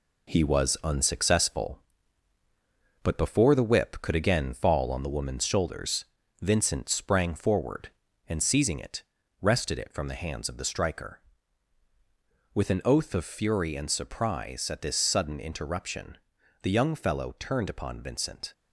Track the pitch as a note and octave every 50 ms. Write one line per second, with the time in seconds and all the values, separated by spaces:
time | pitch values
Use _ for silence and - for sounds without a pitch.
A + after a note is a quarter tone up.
0 | _ _ _ _ _ - - E2 D#2 C#2+ C#2+ C#2 C2+ C2+ - - - D#2+ D2 C#2
1 | - - - - - - F2 E2+ - - _ - G#1+ - - - _ _ _ _
2 | _ _ _ _ _ _ _ _ _ _ _ _ _ _ _ _ _ _ _ _
3 | _ F2+ - - D#2+ - - G2+ A2 C3+ D3 C3 A#2+ G#2+ A#2 F#2+ - - - -
4 | - - D#2+ E2 D#2 G2 F#2 D#2+ C#2 C2 A#1+ - - F#2 D#2+ C#2+ C2 B1 B1+ C2
5 | C2+ C#2 C#2+ D2 C#2 C2+ C2 B1 - - - G2+ F2+ D#2+ - G1+ - - - -
6 | - _ _ _ _ _ _ _ - F2 G#2+ A2 - - - C2 - - - -
7 | - - G2+ F#2+ F2+ F2 D#2+ - - A2 G#2+ F#2 C2 A#1+ G1+ - - - _ _
8 | _ _ _ _ _ - E2 D#2+ - - - C#3+ C#3+ G#2+ D#2+ B1+ G1+ - - -
9 | _ _ _ _ _ _ _ _ F#2 G2+ A2+ - - - D2 B1 G#1 - _ -
10 | C#2+ C#2 C2 - - E2 C2+ A1+ - - A#1+ B1 C2+ - - - F2 E2 E2 -
11 | - - - _ _ _ _ _ _ _ _ _ _ _ _ _ _ _ _ _
12 | _ _ _ _ _ _ _ _ _ _ _ G2+ G2 - F#2+ F#2 - A2+ C#3 D#3
13 | D#3 - - F#2 D#2+ - - - G#2+ G#2+ A2 G2 E2+ D#2+ D2 C#2 D2+ D2 - -
14 | D2+ - - - A2+ A2 F#2 B1+ G1+ G#1 C2 B1 - - D#2+ - - D2+ - -
15 | - - - G2+ F2 D2 D2+ C#2 - D#2 D#2+ - D#2+ C#2+ E2+ F2+ _ - - -
16 | - - - _ _ _ _ _ _ _ _ _ - F#2 F#2+ A2 C3 D#3+ D#3+ -
17 | - F#2 D2+ C#2 B1+ B1+ - _ - - C3+ B2+ G#2 D#2 - - D2 B1+ A#1+ A#1
18 | - - - - - - - - - - - _ _ _